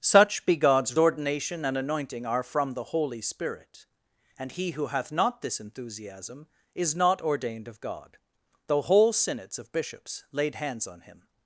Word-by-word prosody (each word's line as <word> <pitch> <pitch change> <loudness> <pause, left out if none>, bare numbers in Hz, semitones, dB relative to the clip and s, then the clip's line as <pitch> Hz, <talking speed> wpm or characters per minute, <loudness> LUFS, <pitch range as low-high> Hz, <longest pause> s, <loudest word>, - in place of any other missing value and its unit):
Such 205 +1 +7
be 180 - +6
God's 135 -4 +4
ordination 150 0 +2
and 135 0 0
anointing 135 -3 -4
are 125 +2 0
from 140 +1 -1
the - - -6
Holy 145 -8 -2
Spirit; 105 - -6 0.5
and 130 0 -8
he 180 0 -4
who 150 -2 -4
hath 135 +1 -4
not 240 +9 +1
this - - -3
enthusiasm 110 - -11 0.3
is 170 -3 +1
not 180 +1 +4
ordained 120 -7 -3
of 110 -3 -16
God, - - -10 0.5
though 145 -1 +2
whole 210 +8 +6
synods 215 - 0
of - - -14
bishops - - -6
laid 145 +1 -1
hands 135 -7 -4
on 90 -1 -16
him. - - -24
145 Hz, 170 wpm, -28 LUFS, 125-165 Hz, 0.5 s, Such